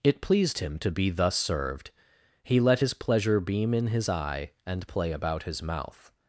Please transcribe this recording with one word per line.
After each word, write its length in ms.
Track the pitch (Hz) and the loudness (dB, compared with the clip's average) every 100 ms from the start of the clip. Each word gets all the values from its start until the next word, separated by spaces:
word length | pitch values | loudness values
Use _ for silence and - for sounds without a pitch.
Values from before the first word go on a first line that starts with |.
It 180 | 143 - | 4 2
pleased 380 | - 202 180 - | 0 2 2 -2
him 200 | 85 76 | -6 -2
to 120 | 101 | -2
be 180 | 87 95 | 0 0
thus 260 | 87 90 | 2 2
served, 560 | - - 78 67 67 - _ _ _ _ _ | 2 -2 -2 -2 -6 -14 _ _ _ _ _
he 160 | - 123 | 0 4
let 200 | 123 123 | 4 4
his 160 | 131 | 2
pleasure 480 | - - 113 104 107 | -2 0 2 4 2
beam 340 | 92 101 113 | 2 0 0
in 140 | 117 117 | 0 0
his 200 | 117 107 | 0 0
eye 420 | 85 73 71 71 _ | -2 -2 -6 -8 _
and 220 | - 92 - | -6 -6 -4
play 260 | 98 85 | -4 -2
about 320 | 76 80 80 | -2 -4 -4
his 180 | - 78 | -6 -8
mouth. 480 | 80 80 - - - _ | -6 -6 -8 -14 -20 _